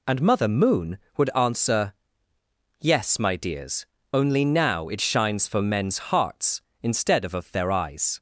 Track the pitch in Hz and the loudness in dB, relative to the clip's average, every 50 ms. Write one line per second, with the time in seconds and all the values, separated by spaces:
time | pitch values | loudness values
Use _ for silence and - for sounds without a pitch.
0 | _ - 131 127 147 208 254 - 120 107 107 127 202 262 226 101 82 80 90 - | _ -2 -2 2 2 2 2 2 2 0 2 2 4 4 2 0 -2 -4 -8 -10
1 | _ _ _ - 143 - - 131 123 120 120 - - - 113 107 104 98 _ _ | _ _ _ 0 0 0 2 2 2 2 2 0 2 2 2 0 0 -2 _ _
2 | _ _ _ _ _ _ _ _ _ _ _ _ _ _ _ _ - 156 160 131 | _ _ _ _ _ _ _ _ _ _ _ _ _ _ _ _ 0 2 2 2
3 | 98 - - - 110 95 92 87 - 90 76 69 69 67 - - - _ _ _ | 2 -2 -2 0 0 -2 -2 -2 -4 -6 -6 -6 -6 -8 -8 -8 -8 _ _ _
4 | _ _ - 135 139 143 139 139 143 143 147 165 160 131 95 82 80 80 104 104 | _ _ 0 2 2 2 2 2 2 2 2 2 2 2 0 -2 -4 -6 -6 -4
5 | - - - 123 110 107 104 101 - - - 104 101 104 104 101 98 95 92 - | -4 0 0 2 2 2 0 -2 -4 0 0 0 0 2 0 0 0 -2 -4 -6
6 | - - - 175 113 80 - _ - - - - _ _ _ _ - 117 117 - | -4 0 0 0 0 0 -4 _ -4 -4 -4 -4 _ _ _ _ -4 -2 -2 0
7 | - - 185 135 92 87 90 90 - - - 98 90 92 98 92 87 73 71 76 | 2 2 2 2 0 -2 -4 -6 -6 -4 -4 -2 0 0 0 0 -2 -4 -6 -4
8 | - - - - | -4 -4 -4 -6